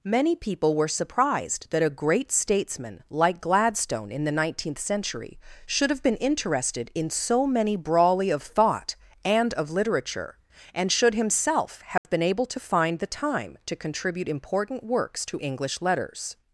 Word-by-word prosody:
Many 255 +11 +2
people 180 - 0
were 155 0 +2
surprised 175 - 0
that 160 -1 +2
a 155 - +4
great 155 - 0
statesman 130 - 0
like 170 +4 +2
Gladstone 180 - +1
in 140 +3 -4
the 150 - 0
Nineteenth 155 0 -2
Century, 205 -1 -4 0.3
should 280 0 +3
have 280 -3 -2
been 265 -6 +3
interested 155 - -1
in 160 -1 -3
so 245 - +2
many 225 -6 +1
brawly 175 +2 +4
of 145 - 0
thought 215 +7 +2 0.3
and 225 +4 +3
of 155 -1 -3
literature 205 +7 -2 0.3
and 185 +1 0
should 235 +5 +6
himself 230 +8 +1
have - - -3
been 175 -2 +1
able 195 +9 +1
to 260 - -6
find 170 -8 +1
the 200 - -5
time 290 +6 -4
to 170 - -4
contribute 180 +4 -4
important 195 - -3
works 240 +2 -2
to - - -7
English 135 +1 -4
letters. 180 0 -2
185 Hz, 160 wpm, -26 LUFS, 155-230 Hz, 0.3 s, should